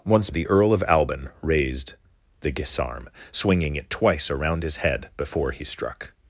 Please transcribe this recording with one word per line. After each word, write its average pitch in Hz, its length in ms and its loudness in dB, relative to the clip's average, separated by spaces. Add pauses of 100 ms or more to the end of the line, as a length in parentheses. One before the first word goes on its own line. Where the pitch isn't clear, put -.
Once 107 280 4
the 82 180 -2
Earl 104 260 6
of 92 140 2
Alban 73 420 2 (120)
raised 69 540 -2 (460)
the 73 100 -2
gisarm, 67 580 -4 (220)
swinging 82 460 2
it - 120 -12
twice 90 400 0
around 78 340 -2
his 80 140 -4
head - 380 -2
before 71 360 -4
he - 120 -12
struck. - 480 -8 (200)